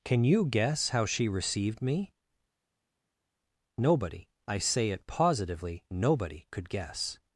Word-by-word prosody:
"Can 120 -2 +3
you 190 - +5
guess 135 +3 +2
how 115 -3 +1
she 115 +3 +1
received 105 +3 -2
me? 155 +10 -2 1.6
Nobody 115 - +1 0.2
I 100 -1 -2
say 110 +4 +2
it 95 - -7
positively 90 - 0
nobody 90 - 0
could 90 -4 -10
guess. - - -4
110 Hz, 120 wpm, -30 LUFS, 95-140 Hz, 1.6 s, you